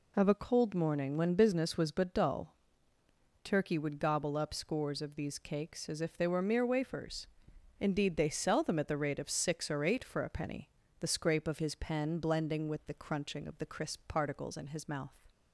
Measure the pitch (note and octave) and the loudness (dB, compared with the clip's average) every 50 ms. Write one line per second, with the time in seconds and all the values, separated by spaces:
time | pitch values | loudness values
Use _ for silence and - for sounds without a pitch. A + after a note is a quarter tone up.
0 | _ _ _ - G3 F#3+ G#3 _ - - B3 B3 A#3+ G#3 - F3+ E3 D#3 D3 C#3+ | _ _ _ 4 6 6 6 _ 2 4 4 4 4 4 2 2 2 2 2 0
1 | C#3 C3+ C#3+ D#3 E3 F3 F3 F3+ A3 A3 F#3 E3 D#3+ E3+ - - E3 D3+ - - | 0 0 0 2 2 4 6 6 6 6 6 2 0 0 2 0 0 0 2 -2
2 | F#3 F3+ _ A3 F#3 C#3 - - - - _ _ _ _ _ _ _ _ _ _ | -2 0 _ 2 2 2 2 -2 -6 -10 _ _ _ _ _ _ _ _ _ _
3 | _ _ _ _ _ _ _ _ _ - G#3 G3 F#3 - F3+ D#3 D3 D#3 D3 C#3+ | _ _ _ _ _ _ _ _ _ 2 2 2 2 2 0 0 0 -2 -2 0
4 | - D#3 D3+ D3+ C#3+ D3 C#3+ D3+ D3+ - - - - - D#3 D3+ D3 C#3+ D3 C#3+ | 2 2 2 2 0 0 0 0 -2 -2 -4 -10 -4 -2 -2 -2 0 -2 -2 -4
5 | D3+ C#3+ D3 - D3 C#3+ - - _ - D#3 D3 D#3 - - - - - D#3 D3+ | -6 -8 -6 -6 -6 -6 -6 -8 _ -6 -4 -4 -4 -6 -8 -12 -8 -8 -4 -4
6 | D#3+ D#3+ - - F3 F3 F3+ F3+ F#3 G3+ A3+ A#3+ B3 A#3+ B3+ C4 C4 - - C#3+ | -4 -6 -2 0 0 2 2 2 2 2 2 2 2 2 2 0 -2 -2 -6 -10
7 | - - - - - - - - - - - - - - - - G#3 G3 F#3 G3 | -8 -8 -10 -12 -12 -14 -20 -20 -20 -20 -20 -20 -20 -20 -8 -2 0 2 2 4
8 | G3+ F#3+ E3 E3+ D#3 D3+ - - - F3+ G3+ C#4+ E4 - F#3 D#3 C#3+ - D3+ C#3+ | 2 2 4 2 0 0 0 0 2 2 2 2 2 2 0 0 0 0 -2 0
9 | D3 C#3+ C#3 C#3 D3 - - - - F#3 D#3+ - - - D#3 D3 D3+ E3+ A#3 B3+ | 0 -2 -2 -4 -6 -4 -2 -2 0 0 0 -2 -2 -4 -2 0 2 0 0 0
10 | - - - D#3 B2+ - - - - - - - - _ _ _ _ _ _ _ | -4 -6 -4 -4 -4 -4 -6 -6 -6 -6 -8 -10 -12 _ _ _ _ _ _ _
11 | - D#3+ - - - E3+ D#3 D#3 - E3 D3+ - D#3+ D3+ - _ - - D#3+ D3+ | -4 -4 -4 0 2 2 2 2 0 -2 -4 -2 -4 -4 -4 _ -6 -4 -2 -2
12 | D3 D3+ E3 E3+ D3+ D#3+ D#3+ D#3+ D#3+ D3 D#3 D#3 D#3 D3+ D3+ D3+ _ - D#3 _ | 0 -2 -2 -2 0 0 0 0 0 -2 -2 -2 -2 -4 -6 -6 _ -12 -12 _
13 | - - D#3+ D3 D3 - - D3 - - D#3 - D#3 - - - D#3+ - - - | -6 -4 -4 -4 -4 -6 -8 -8 -10 -10 -8 -8 -8 -8 -6 -8 -8 -8 -8 -12
14 | _ - - D#3+ D3 C#3 C#3 - D3+ - - D#3 D3 C#3 D3+ D#3 - - D3 C#3 | _ -4 -2 -2 -2 -2 -4 -6 -8 -8 -8 -8 -10 -10 -10 -10 -8 -6 -6 -6
15 | C3 C3+ - - - - _ _ _ _ | -8 -10 -14 -20 -20 -20 _ _ _ _